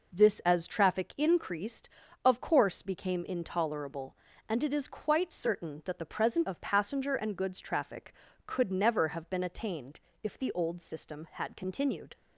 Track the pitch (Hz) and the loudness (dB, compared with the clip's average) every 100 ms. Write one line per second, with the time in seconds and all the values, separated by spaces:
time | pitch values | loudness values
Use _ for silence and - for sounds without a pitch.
0 | _ 175 208 - 175 175 165 - 196 190 | _ 6 6 6 2 2 0 4 4 4
1 | 185 - 311 339 - 165 208 - - - | -6 0 2 2 0 -6 -4 -6 -8 -20
2 | - - 262 233 - 311 202 - - 185 | -20 2 2 2 4 6 6 2 -6 -6
3 | 185 180 175 180 165 175 160 147 143 139 | -2 -4 -2 -6 -2 -2 -2 -2 -6 -8
4 | 135 _ _ - _ 226 294 294 - - | -10 _ _ -20 _ -2 0 -2 -4 -6
5 | - 311 359 - 240 190 160 147 - 180 | 0 2 2 -2 -2 -2 -4 -6 -8 -6
6 | 160 - 226 339 311 175 - 202 208 277 | -8 0 2 2 -2 -4 0 0 2 -2
7 | 269 277 220 185 190 185 - 156 143 - | -2 -2 -2 -2 -4 -4 -4 -4 -4 -12
8 | - - - _ - - 208 185 208 220 | -14 -20 -20 _ -6 0 0 4 2 4
9 | 160 165 165 180 180 - 220 165 123 - | 0 -2 -4 -4 -4 -4 -6 -6 -8 -16
10 | _ _ 208 - 262 - 165 175 - 156 | _ _ -8 -4 -4 -2 -2 -2 -6 -6
11 | - 151 160 - 151 - 185 - 277 165 | -8 -10 -12 -6 -8 -4 -6 0 -2 -2
12 | 139 - _ | -8 -18 _